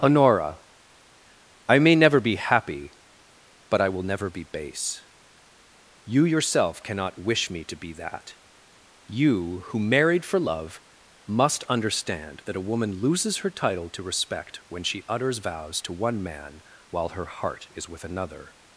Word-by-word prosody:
"Honora!" 140 -1 +6 1.1
"I 130 - +9
may 165 +3 +8
never 155 -3 +8
be 115 -4 +1
happy, 70 -5 0 0.8
but - - +3
I 100 - +3
will 95 -1 -4
never 100 +1 -4
be 85 0 -10
base. - - -6 1.0
You 135 +8 +4
yourself 160 -3 +2
cannot 95 -4 -5
wish 115 +5 0
me 85 -3 -9
to - - -10
be 85 -2 -13
that. - - -12 0.7
You, 95 - +1
who 115 - -6
married 155 +11 +4
for 195 - +1
love, 80 - -4 0.4
must 125 +8 +2
understand 100 - -2
that 105 - -7
a 95 +1 -6
woman 110 -2 -1
loses 170 - +1
her 195 - -3
title 90 - -3
to - - -10
respect - - -3
when 90 +1 -11
she 95 +3 -2
utters 120 +1 -2
vows 80 -6 -5
to - - -8
one 110 +3 -3
man 75 -3 -11 0.3
while - - -3
her - - -8
heart - - -7
is - - -10
with - - -15
another." 90 -3 -9
105 Hz, 155 wpm, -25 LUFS, 90-130 Hz, 1.1 s, I